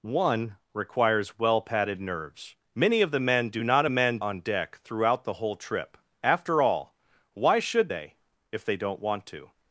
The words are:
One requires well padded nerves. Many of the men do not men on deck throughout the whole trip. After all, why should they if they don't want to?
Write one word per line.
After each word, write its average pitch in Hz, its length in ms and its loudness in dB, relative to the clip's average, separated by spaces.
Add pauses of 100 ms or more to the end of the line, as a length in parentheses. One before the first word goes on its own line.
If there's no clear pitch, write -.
One 117 560 -2 (160)
requires 107 640 0
well 113 220 4
padded 101 400 -2
nerves. 82 540 -8 (200)
Many 214 260 2
of 175 100 2
the 143 80 0
men 123 300 2
do 110 140 -4
not 131 260 4
men 123 300 0
on 101 220 -4
deck 87 440 -4
throughout 113 400 0
the 104 100 -6
whole 107 220 -6
trip. - 400 -8 (260)
After 160 380 2
all, 92 340 0 (380)
why 151 260 2
should 220 320 0
they 82 280 -10 (360)
if 107 120 -8
they 104 120 -2
don't 98 240 -4
want 104 280 -4
to? 69 240 -16 (200)